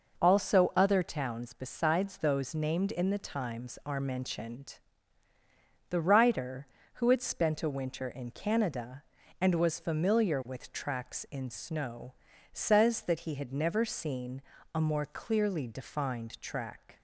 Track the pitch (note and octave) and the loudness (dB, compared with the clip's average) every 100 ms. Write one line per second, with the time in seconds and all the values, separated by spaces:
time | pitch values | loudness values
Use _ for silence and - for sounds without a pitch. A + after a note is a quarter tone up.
0 | _ - F3 G3+ - G3 F3+ - F#3+ G3 | _ 2 6 6 6 4 6 4 4 4
1 | E3+ D#3 C3 A2+ A#2+ - C3+ - D#3 E3 | 2 -2 -4 -4 -8 -10 -12 -2 2 2
2 | G3 - D3+ C#3 C3 D#3 D3+ E3 F#3+ - | 0 -2 0 0 -2 -2 0 0 0 0
3 | F#3 G3+ - C#3 B2 A#2 B2 - - C#3 | -2 -2 -4 -6 -6 -6 -10 -10 -6 -4
4 | C3+ B2+ B2+ - A2+ B2 C3+ - _ _ | -2 -4 -6 -8 -8 -10 -14 -18 _ _
5 | _ _ _ _ _ _ _ _ _ F3 | _ _ _ _ _ _ _ _ _ -2
6 | D#3+ G#3 B3 F#3 B2+ C3 - _ _ - | 6 6 6 2 -4 -8 -12 _ _ -2
7 | A#3+ B3+ - - D#3+ D3+ D#3 C3+ C3 - | 2 2 0 0 0 2 -2 -2 -6 -6
8 | C3 - A#2+ - G3+ A3+ G3 B2 A#2 C3+ | -8 -6 -10 -6 -2 0 0 -2 -8 -14
9 | _ _ - - F#3+ E3+ E3+ - - D#3 | _ _ -20 0 2 4 2 0 -4 0
10 | F3+ A3+ G#3+ C#3 B2 B2+ - - - C3 | 2 4 2 0 -2 -10 -10 -8 -4 -4
11 | - - - C#3 C3 - - D#3 C3 A#2+ | -6 -12 -10 -6 -6 -8 -6 -4 -4 -6
12 | B2 _ _ - - - - G#3 A#3 A3+ | -12 _ _ -20 -18 -10 4 6 6 2
13 | - D#3+ - C#3 B2+ C3+ D#3+ G3+ A#3 - | -2 -2 -2 -4 -4 0 0 0 -2 -4
14 | D#3 B2+ B2 C3 - - - D#3+ D#3 D3+ | -4 -4 -6 -10 -12 -20 -6 0 2 0
15 | D3 - - A3 G#3 F3+ B2 A#2+ - - | -2 -8 -2 2 2 0 -4 -8 -6 -2
16 | C#3 A#2+ A2+ - - C3+ A2+ - - - | -2 -2 -6 -10 -8 -6 -6 -10 -20 -20